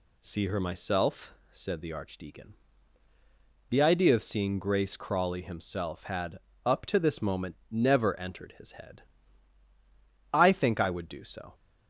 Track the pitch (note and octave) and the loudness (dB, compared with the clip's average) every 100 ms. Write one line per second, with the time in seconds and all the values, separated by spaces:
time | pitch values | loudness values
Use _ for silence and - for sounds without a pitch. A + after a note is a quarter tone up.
0 | _ _ - G#2 F#2+ G2+ F#2 F2 - G2 | _ _ -6 -2 0 0 -2 -4 0 2
1 | A#2 - - - _ - - E2+ E2 D#2 | 2 -2 -20 -20 _ -10 -8 -6 -6 -8
2 | D2 - D#2 - - - _ _ _ _ | -10 -14 -14 -14 -20 -20 _ _ _ _
3 | _ _ _ _ _ _ _ B2+ D3+ F3 | _ _ _ _ _ _ _ 2 4 6
4 | F3+ A#2 - A2 G2 G2 F#2+ G2+ G2 - | 6 4 2 -2 -2 -2 0 0 -2 -6
5 | - F#2+ F2+ F2+ G2 E2+ - G2 F2 D#2+ | -4 -2 -2 -4 -8 -10 -8 -6 -6 -6
6 | - F#2 E2+ - _ _ B2 C3 - G3 | -6 -6 -6 -10 _ _ 0 0 2 2
7 | D#3+ - G#2 F#2+ F#2 - _ A2+ B2 C3+ | 2 2 0 0 -4 -10 _ 0 4 4
8 | A2 - F#2 - - - - - - - | 4 -2 -8 -10 -16 -16 -16 -16 -18 -20
9 | - _ _ _ _ _ _ _ _ _ | -20 _ _ _ _ _ _ _ _ _
10 | _ _ _ D3 F3+ F#3+ B2+ A2+ F#2+ F2 | _ _ _ 6 6 6 2 2 0 0
11 | E2 C#2 - - - - _ _ | -8 -12 -12 -14 -16 -20 _ _